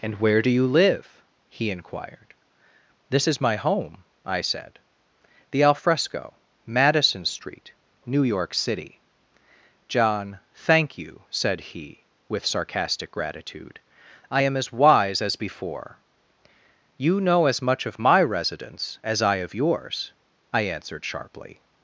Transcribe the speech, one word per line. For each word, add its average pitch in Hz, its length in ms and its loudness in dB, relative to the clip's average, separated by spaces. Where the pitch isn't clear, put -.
"And 110 160 -6
where 107 220 4
do 127 80 2
you 127 160 4
live?" 147 560 2
he 110 220 -6
inquired. - 640 -12
"This 139 160 2
is - 120 0
my 113 160 0
home," 107 480 -4
I 92 160 -2
said; - 380 -8
"the 135 100 2
Alfresco, 143 760 2
Madison 135 580 2
street, - 500 -10
New 139 180 2
York 98 320 0
City." - 460 -4
john 104 520 0
"Thank 160 420 2
you," - 320 -16
said 95 320 -2
he, - 440 -14
with - 200 -4
sarcastic 87 640 -4
gratitude." 80 680 -10
I 135 100 0
am 135 160 0
as 131 160 -4
wise 117 480 4
as 101 160 -2
before!"" - 640 -8
You 175 240 0
know 175 260 4
as 131 140 0
much 127 260 0
of 107 120 -8
my 147 240 6
residence - 840 -4
as 110 180 -2
I 101 140 4
of 90 180 -6
yours!' - 600 -4
I 117 80 2
answered 80 420 -6
sharply. - 580 -12